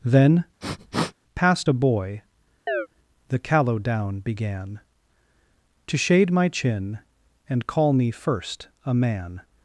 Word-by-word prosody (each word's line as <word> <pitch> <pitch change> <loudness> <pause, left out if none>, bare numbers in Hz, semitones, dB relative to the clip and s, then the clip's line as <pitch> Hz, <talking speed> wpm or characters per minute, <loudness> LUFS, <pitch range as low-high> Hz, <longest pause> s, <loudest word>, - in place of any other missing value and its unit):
Then, 140 +7 +6 0.9
past 180 -2 +3
a 150 - +5
boy, 110 -6 0 1.1
the 130 -1 -1
callow 125 -2 +2
down 105 -3 -3
began 105 -1 -6 1.1
To - - -1
shade 180 +5 +5
my 180 0 +4
chin, 110 - -3 0.5
and 125 -3 -2
call 150 -3 +2
me 125 -3 +3
first 100 - -5 0.2
a 130 - -2
man. 100 -8 -1
120 Hz, 110 wpm, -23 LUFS, 105-145 Hz, 1.1 s, Then